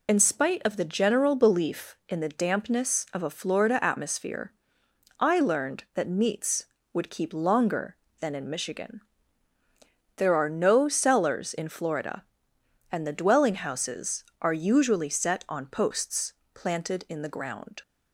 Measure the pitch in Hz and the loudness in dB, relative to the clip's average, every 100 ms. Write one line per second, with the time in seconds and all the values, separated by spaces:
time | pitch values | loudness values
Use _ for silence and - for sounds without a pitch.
0 | - 208 - - 311 370 214 202 160 - | 2 4 4 2 0 2 -2 -2 -6 2
1 | 196 247 285 269 226 175 160 - - - | 4 4 2 6 6 6 0 -4 -14 -20
2 | - 175 156 - 175 196 214 240 254 - | -10 -6 -6 -4 0 0 0 -2 0 -4
3 | - 180 160 - 185 190 220 254 175 - | -4 -6 -6 -6 0 2 2 2 0 -2
4 | 147 - - - - _ _ _ _ _ | -6 -6 -6 -8 -10 _ _ _ _ _
5 | _ _ 277 359 262 156 135 135 - - | _ _ 2 4 2 2 -2 -8 -8 -6
6 | 170 185 226 - - - - _ _ 170 | -2 0 0 0 -4 -4 -6 _ _ -6
7 | 165 - 160 160 170 226 233 143 - _ | -6 -6 -6 -2 2 4 2 0 -6 _
8 | _ _ 160 143 135 156 - - - 208 | _ _ -8 -6 -8 -8 -8 -10 -12 -16
9 | _ _ _ _ _ _ _ _ _ _ | _ _ _ _ _ _ _ _ _ _
10 | _ - 190 165 147 160 180 233 294 - | _ 0 4 4 2 2 6 6 4 2
11 | 262 254 160 123 - - 160 - 165 147 | 4 4 2 0 -6 -8 -8 -4 -2 -2
12 | 85 - _ _ _ _ _ _ _ 170 | -4 -10 _ _ _ _ _ _ _ -6
13 | 151 151 175 269 269 196 - 131 - - | -4 0 4 6 4 0 -6 -6 -6 -6
14 | - - _ _ 165 160 180 269 254 190 | -8 -8 _ _ -2 0 2 4 4 0
15 | 147 - 170 185 - 151 135 - 190 - | -2 -2 -2 -2 -6 -10 -8 -2 -2 -2
16 | - - - _ _ - 190 170 165 185 | -6 -6 -6 _ _ -8 -4 -4 -4 -8
17 | - 156 147 - 135 107 - - - _ | -6 -8 -8 -8 -8 -10 -12 -18 -20 _
18 | _ | _